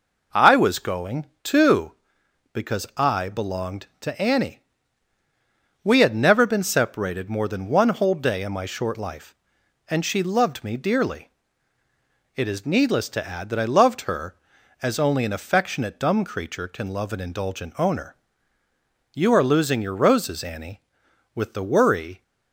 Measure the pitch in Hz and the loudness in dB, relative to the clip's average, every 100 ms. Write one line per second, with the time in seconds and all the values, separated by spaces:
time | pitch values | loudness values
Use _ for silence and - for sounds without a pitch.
0 | _ _ _ 104 143 269 123 90 - 90 | _ _ _ 6 6 8 4 0 -6 -6
1 | 90 139 151 _ - 285 311 156 80 _ | -6 -8 -10 _ 0 4 4 4 -2 _
2 | _ _ _ _ _ 113 107 104 - - | _ _ _ _ _ -8 -4 -6 -6 -2
3 | 139 101 92 107 101 92 92 95 - _ | 0 0 -4 -6 -6 -4 -6 -8 -14 _
4 | - - 208 269 113 - _ _ _ _ | -10 -4 0 0 -2 -8 _ _ _ _
5 | _ _ _ _ _ _ _ _ 143 254 | _ _ _ _ _ _ _ _ 2 6
6 | 175 110 147 214 240 214 185 143 117 - | 6 6 4 6 4 0 0 0 0 -2
7 | 95 92 92 110 107 98 98 160 226 190 | -4 -4 -4 -2 -2 -4 0 2 2 2
8 | 196 180 131 95 101 98 95 - 117 113 | 0 2 0 -2 -4 -6 -6 -4 -6 -4
9 | 98 76 - _ _ _ _ _ _ 160 | -8 -10 -18 _ _ _ _ _ _ -4
10 | - 202 180 214 233 131 104 120 185 254 | -2 -2 0 0 0 -2 -8 -6 -2 -2
11 | 139 73 - _ _ _ _ _ _ _ | -2 -6 -14 _ _ _ _ _ _ _
12 | _ _ _ - 110 98 139 202 277 147 | _ _ _ -6 -4 -4 -2 0 2 0
13 | - 113 95 87 101 113 113 151 247 220 | -2 -8 -8 -10 -6 -4 0 4 4 2
14 | - 80 82 _ _ _ _ _ 127 120 | -6 -6 -8 _ _ _ _ _ -6 0
15 | 147 139 113 101 - 185 185 - 104 - | 0 2 0 -4 0 0 0 -6 -6 -2
16 | 143 208 190 - 82 - 90 - 98 98 | 0 0 -2 -6 -8 -10 -10 -8 -6 -6
17 | 104 95 90 87 95 92 85 - 180 160 | -6 -6 -6 -6 -6 -6 -12 -2 -2 -2
18 | - _ _ _ _ _ _ _ _ _ | -8 _ _ _ _ _ _ _ _ _
19 | _ 139 202 220 131 156 143 127 98 95 | _ 0 4 4 6 2 2 0 -2 2
20 | 160 254 - 80 87 80 80 101 _ _ | 4 4 0 -8 -10 -10 -12 -14 _ _
21 | _ _ _ 120 107 104 98 165 240 95 | _ _ _ -6 -4 -4 0 2 4 2
22 | 80 92 _ _ _ | -6 -16 _ _ _